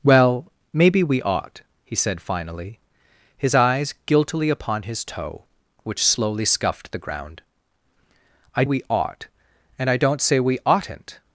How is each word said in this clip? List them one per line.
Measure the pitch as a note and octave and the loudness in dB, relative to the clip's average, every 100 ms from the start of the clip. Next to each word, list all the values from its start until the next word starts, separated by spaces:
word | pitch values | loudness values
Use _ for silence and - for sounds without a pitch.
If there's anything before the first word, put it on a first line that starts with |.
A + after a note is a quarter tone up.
"Well, | C3+ C3+ B2+ B2 - _ _ | 6 6 6 2 -8 _ _
maybe | D3+ F3+ F#3+ | 4 4 4
we | D#3+ B2+ | 0 0
ought," | - F#2 - - _ _ | 0 -2 -4 -20 _ _
he | _ | _
said | A2 A2 F2+ | -4 -4 -6
finally, | - F2+ E2 E2+ F#2 A2+ _ _ _ _ _ _ | -4 -6 -6 -10 -12 -14 _ _ _ _ _ _
his | C3+ | 2
eyes | C3 B2 C3 D3 - - | 4 4 2 -6 -10 0
guiltily | D3+ D3+ E3 D#3 | 2 2 -2 -2
upon | D3 - G#2+ | -2 -4 -6
his | G2 A2+ | -6 -10
toe, | - - D2+ - _ _ _ _ | -10 -10 -10 -12 _ _ _ _
which | G#2+ G#2 | -8 0
slowly | - - G#2+ G#2+ | 0 2 -2 -2
scuffed | G#2+ - F#2+ - - | -2 0 -2 -4 -10
the | F#2+ | -10
ground. | - D2+ D2 D#2+ _ _ _ _ _ _ _ _ _ _ _ | -8 -10 -10 -18 _ _ _ _ _ _ _ _ _ _ _
"I | - | -2
we | C3+ C3+ - | 0 0 -2
ought, | A2 - - - _ _ _ _ - | -2 -2 -8 -20 _ _ _ _ -6
and | C3 | -2
I | B2+ | 0
don't | C#3 D3 | 0 0
say | - C3+ | 0 2
we | B2+ C3 | 2 0
oughtn't." | - F#3 - E2 - - _ | 2 0 0 -14 -18 -20 _